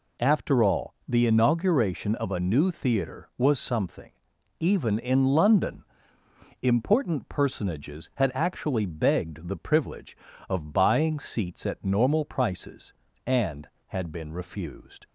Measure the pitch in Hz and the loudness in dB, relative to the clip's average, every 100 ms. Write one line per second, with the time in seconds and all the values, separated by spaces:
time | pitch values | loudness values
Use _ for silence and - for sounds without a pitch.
0 | _ - 127 147 - 131 107 80 - _ | _ -2 0 0 2 2 4 2 -4 _
1 | - 120 120 110 117 165 185 156 101 90 | -2 2 4 4 4 2 0 2 0 -2
2 | 104 110 107 92 90 117 185 - 127 110 | -4 -2 -2 -2 2 2 2 0 0 0
3 | 82 - - - 131 143 - 117 95 - | -2 -10 -16 0 0 0 -2 -2 -4 -8
4 | 117 _ _ _ _ _ 170 202 120 104 | -18 _ _ _ _ _ 0 2 2 0
5 | 123 131 131 143 202 214 95 78 - _ | 0 2 4 4 4 4 2 -6 -20 _
6 | _ _ _ _ - _ 127 120 - 247 | _ _ _ _ -20 _ 2 2 4 2
7 | 233 151 - - 139 - 98 76 73 73 | 2 -4 -4 -2 -2 0 -4 -4 -8 -12
8 | - - 135 131 170 - 151 120 98 78 | -12 -2 0 0 -4 -2 -2 0 0 0
9 | 127 151 80 78 85 92 - 156 101 60 | 2 2 -2 -8 -6 -6 2 0 0 -10
10 | - - - - - 92 76 95 95 123 | -14 -20 -20 -20 -4 -4 0 2 4 4
11 | 160 151 - - 90 - 104 90 98 98 | 2 -2 -4 -4 -4 -4 -6 -4 -2 2
12 | 131 156 147 - 117 90 - - - _ | 2 0 -2 -2 -2 -4 -10 -16 -20 _
13 | _ _ - 127 92 73 - _ _ 95 | _ _ -2 0 0 -6 -14 _ _ -6
14 | 87 82 78 87 - 101 82 60 57 - | -4 -6 -6 -8 -6 -6 -6 -8 -18 -20
15 | - | -20